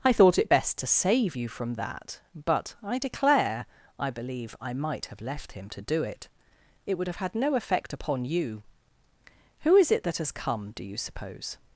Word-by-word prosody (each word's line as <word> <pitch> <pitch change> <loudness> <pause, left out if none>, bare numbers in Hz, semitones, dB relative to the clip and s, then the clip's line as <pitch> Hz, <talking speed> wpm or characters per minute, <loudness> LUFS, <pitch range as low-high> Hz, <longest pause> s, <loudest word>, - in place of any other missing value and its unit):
I 260 -1 +7
thought 190 -5 +8
it 445 - +2
best - - +4
to - - -4
save 195 - +4
you 120 -1 -4
from 120 +1 -5
that; - - -7 0.2
but, 160 +1 -1
I 245 +5 -2
declare, 270 - +3 0.3
I 140 -1 -1
believe 120 -1 -8
I 125 -1 -5
might 145 +2 -4
have - - -16
left 140 +6 -8
him 100 0 -12
to 100 - -10
do 155 +10 0
it; - - -8 0.6
it 195 - 0
would 180 0 -4
have 175 - -5
had 185 -2 -4
no 270 +5 +1
effect 195 -6 -1
upon 135 -6 -3
you. 125 -8 -3 1.0
Who 330 +5 +6
is 385 -5 +8
it - - +3
that 175 -1 -2
has 155 -4 -1
come, 105 -2 -4
do 90 - -10
you 100 +2 -10
suppose?" - - -7
155 Hz, 200 wpm, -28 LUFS, -, 1.0 s, thought